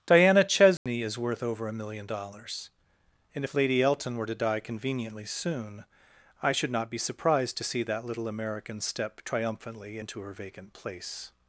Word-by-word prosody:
Diana 185 +3 +10
Chesney 180 -12 +6
is 110 +1 -4
worth 120 0 -3
over 115 -1 -3
a 110 - -6
million 105 -1 -8
dollars 105 +1 -8 0.7
and 140 - -5
if 135 - -5
Lady 135 -2 +4
Elton 135 -2 +2
were 115 -1 -3
to 115 +1 -5
die 110 -1 0
conveniently 110 -1 -6
soon, 110 -5 -5 0.6
I - - +3
should - - 0
not 115 -1 -2
be 115 - -6
surprised 130 +1 +1
to - - -3
see 120 -2 -1
that 110 +1 -4
'little 115 -1 -5
American' 110 0 -6
step 110 +1 -4
triumphantly 110 -1 -5
into 110 -2 -9
her 100 0 -11
vacant 95 0 -14
place." 90 -2 -9
115 Hz, 170 wpm, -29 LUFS, 110-125 Hz, 0.7 s, Diana